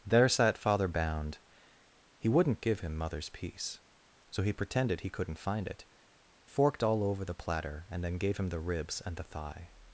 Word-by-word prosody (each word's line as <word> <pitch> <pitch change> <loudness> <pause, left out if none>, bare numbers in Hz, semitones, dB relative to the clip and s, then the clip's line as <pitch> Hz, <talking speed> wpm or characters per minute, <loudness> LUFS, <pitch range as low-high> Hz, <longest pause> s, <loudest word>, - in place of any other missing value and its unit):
There 120 +3 +8
sat 115 -4 +6
father 100 -2 +3
bound 80 -3 -2 0.8
he 115 - +1
wouldn't 145 - +5
give 110 -2 +1
him 80 -3 -5
mother's 80 -1 -4
piece, - - -6 0.5
so - - -2
he 105 +1 +2
pretended 125 +5 0
he 95 - -4
couldn't 85 -3 -5
find 100 +1 -2
it, - - -9 0.6
forked 140 -1 +3
all 110 -2 +3
over 100 -1 -1
the 90 - -5
platter 80 -1 -5
and 90 -1 -4
then 85 0 -3
gave 100 +2 0
him 95 - -1
the 85 -2 -3
ribs 85 -1 -3
and 85 - -7
the - - -6
thigh. 80 +3 -10
95 Hz, 185 wpm, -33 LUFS, 80-110 Hz, 0.8 s, There